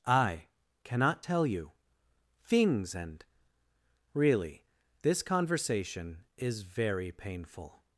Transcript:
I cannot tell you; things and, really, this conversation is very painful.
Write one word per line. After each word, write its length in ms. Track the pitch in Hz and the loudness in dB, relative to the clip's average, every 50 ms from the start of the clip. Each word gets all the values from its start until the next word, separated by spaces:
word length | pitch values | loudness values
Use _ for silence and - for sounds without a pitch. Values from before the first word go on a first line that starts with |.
| _ | _
I 420 | 123 123 131 127 101 85 87 - _ _ _ _ _ _ _ _ | 4 4 4 4 2 0 -6 -12 _ _ _ _ _ _ _ _
cannot 400 | - 123 120 131 147 170 - | -4 0 2 2 2 2 -2
tell 240 | - - 175 170 165 | -6 -2 0 0 2
you; 280 | 135 101 87 78 73 _ _ _ _ _ _ _ _ _ _ _ _ _ _ _ | 0 0 -2 -6 -8 _ _ _ _ _ _ _ _ _ _ _ _ _ _ _
things 520 | - 233 233 226 202 135 104 95 80 - | 2 4 4 4 4 2 0 -2 -4 -8
and, 300 | 87 85 82 78 78 - _ _ _ _ _ _ _ _ _ _ _ _ _ _ _ _ _ _ | -8 -10 -10 -12 -16 -20 _ _ _ _ _ _ _ _ _ _ _ _ _ _ _ _ _ _
really, 520 | 147 147 147 131 104 87 78 71 - _ _ _ _ _ _ _ _ | 4 4 4 4 4 0 -4 -10 -16 _ _ _ _ _ _ _ _
this 220 | - 147 180 - - | 0 0 0 0 -2
conversation 1000 | - 190 180 175 160 170 151 - - 120 101 92 - - 92 85 85 82 80 - _ _ | 0 0 0 2 0 0 -2 0 0 -2 -2 -2 -4 -8 -10 -10 -10 -12 -14 -18 _ _
is 260 | - 127 123 117 107 98 | -6 -4 -4 -4 -4 -8
very 480 | 90 - 117 113 107 98 92 92 90 | -8 -4 -2 -2 0 0 -2 -4 -6
painful. 720 | - - - 101 92 90 85 - - - 87 90 - _ _ _ _ | -10 -10 -10 -8 -8 -8 -10 -12 -14 -16 -16 -16 -18 _ _ _ _